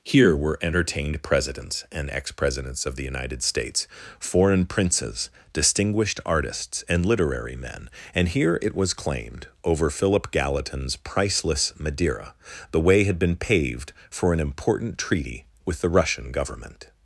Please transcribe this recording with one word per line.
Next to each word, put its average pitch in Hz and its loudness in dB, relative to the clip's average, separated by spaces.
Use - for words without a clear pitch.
Here 117 8
were 73 0
entertained 78 -2
presidents - -2
and 73 -6
ex - -8
presidents 65 -4
of 64 -6
the 69 -8
United 65 -8
States, - -2
foreign 92 4
princes, 87 -2
distinguished 101 0
artists - -2
and 87 2
literary 67 0
men, 62 -12
and 87 4
here 87 2
it - -2
was 92 0
claimed, 57 -8
over 80 2
Philip 98 2
Gallatin's 69 -2
priceless - -2
Madeira, 76 -2
the 82 2
way 95 6
had 95 0
been 87 2
paved 67 0
for 90 2
an 82 2
important 82 -2
treaty 64 -4
with 85 -4
the 87 0
Russian 82 2
government. - -8